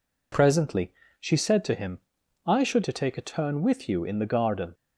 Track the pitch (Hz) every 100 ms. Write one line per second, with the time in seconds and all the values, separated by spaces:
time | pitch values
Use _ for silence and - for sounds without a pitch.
0 | _ _ _ - 143 151 151 92 90 _
1 | _ _ - 156 - 214 196 120 98 90
2 | _ _ _ _ - 226 277 240 185 -
3 | 131 - - - 147 147 208 262 - 90
4 | 82 104 107 120 117 98 87 - _